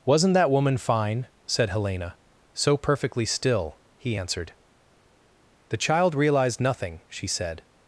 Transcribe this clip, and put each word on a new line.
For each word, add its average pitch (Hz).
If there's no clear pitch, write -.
"Wasn't 160
that 180
woman 135
fine!" 113
said 113
Helena. 92
"So 147
perfectly 135
still," 101
he 110
answered. 87
"The -
child 165
realized 139
nothing," 98
she -
said. 85